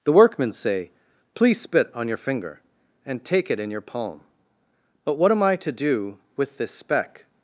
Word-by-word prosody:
The 145 - +3
workmen 180 - +7
say:" 95 -3 -3 0.5
Please 235 -1 +4
spit 170 - +2
on 120 -1 -4
your 115 -1 -2
finger, 115 - -5 0.4
and 130 -3 -7
take 185 +2 +1
it - - -1
in 105 0 -5
your 105 0 -6
palm." 115 +1 -8 0.8
"But 150 0 -1
what 190 +4 +6
am 215 -2 +3
I 195 -1 +5
to 170 -4 -5
do 105 -10 -2 0.2
with 140 -1 -2
this - - -5
speck?" - - -3
135 Hz, 185 wpm, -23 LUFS, -, 0.8 s, workmen